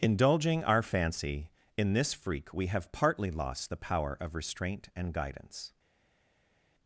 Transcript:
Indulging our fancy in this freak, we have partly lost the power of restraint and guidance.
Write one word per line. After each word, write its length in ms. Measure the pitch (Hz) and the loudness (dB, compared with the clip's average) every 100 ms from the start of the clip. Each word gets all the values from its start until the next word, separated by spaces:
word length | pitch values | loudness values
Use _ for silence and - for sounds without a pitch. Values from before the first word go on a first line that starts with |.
Indulging 600 | 113 101 131 160 160 160 | 4 6 6 6 2 2
our 180 | - 110 | 4 2
fancy 680 | - 95 82 - 73 71 73 _ _ - | 4 2 2 0 -4 -4 -8 _ _ 0
in 160 | 104 | 2
this 180 | 104 147 | 2 2
freak, 400 | - - 71 - | -2 -4 -4 -4
we 100 | 87 92 | -2 0
have 240 | 101 - | 0 -4
partly 380 | - 151 - 98 | 2 2 2 -2
lost 400 | 78 65 - - | -2 -4 -6 -8
the 80 | - | -8
power 400 | - 87 73 69 | -2 0 0 -4
of 140 | 85 | -6
restraint 560 | 80 - - 92 101 - | -6 -8 -4 -4 -4 -10
and 180 | - 90 | -6 -4
guidance. 600 | 82 71 67 - - - _ _ _ _ _ _ _ _ _ _ _ | -4 -6 -8 -14 -16 -16 _ _ _ _ _ _ _ _ _ _ _